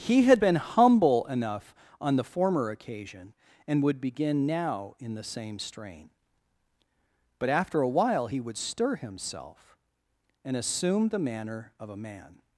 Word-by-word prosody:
He 255 +3 +6
had 255 -3 +8
been 195 -5 +4
humble 225 - +5
enough 115 -6 -5 0.3
on 140 -2 0
the 130 - +2
former 175 - -1
occasion, 105 -3 -14 0.3
and 150 -1 +1
would 145 -1 +1
begin 140 +2 -1
now 155 -12 -4
in 115 -3 -9
the 110 0 -11
same 110 -4 -9
strain. 95 -7 -12 1.3
But - - -2
after 160 +2 +1
a 130 - +1
while 120 -1 +1
he 135 +1 -5
would 115 -3 -8
stir 240 +1 -2
himself, 95 -7 -12 0.7
and 130 -1 -5
assume 185 - 0
the 215 -1 -3
manner 110 - -7
of 110 -1 -14
a 100 - -13
man. 105 -2 -15
130 Hz, 155 wpm, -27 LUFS, 110-165 Hz, 1.3 s, had